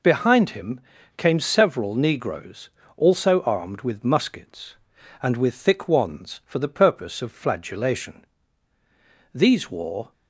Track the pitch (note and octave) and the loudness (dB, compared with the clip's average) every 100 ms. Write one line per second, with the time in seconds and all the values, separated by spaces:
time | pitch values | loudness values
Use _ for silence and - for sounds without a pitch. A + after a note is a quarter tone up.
0 | F3 C#3+ A3+ B3 G3 G2+ G2 B2+ _ _ | 4 2 4 4 2 -4 -12 -12 _ _
1 | _ - E3+ E3 - - G#3 C3 G2+ A2+ | _ -2 0 2 0 2 2 0 -4 0
2 | D3+ C#3+ A2+ D#2 F2+ - - _ _ - | 0 0 -6 -10 -12 -20 -20 _ _ 2
3 | E3+ F3+ G3 F#3 - G2+ F2+ G2 B2+ G#2 | 2 4 2 2 2 -2 -4 -8 -8 -4
4 | A#2+ D3+ - - - - - _ _ _ | 0 0 0 -12 -20 -20 -20 _ _ _
5 | - - C3 A#2 B2+ - - F#3+ - D3+ | -20 -6 -2 0 0 0 -2 -2 0 0
6 | F#2+ D2 C2+ - _ B2+ C#3+ - F#3+ - | 0 -8 -16 -20 _ -6 -6 2 2 2
7 | E2+ - A#2+ - C#3 F2+ - F#2+ B2+ A#2+ | -12 -10 -10 -6 -4 -4 -8 -6 -4 -4
8 | - - _ _ _ _ _ _ _ _ | -8 -18 _ _ _ _ _ _ _ _
9 | _ _ _ B2 A3 A#3 - E2+ E2 F#2+ | _ _ _ 2 4 4 0 -8 -6 -8
10 | A#2 _ | -10 _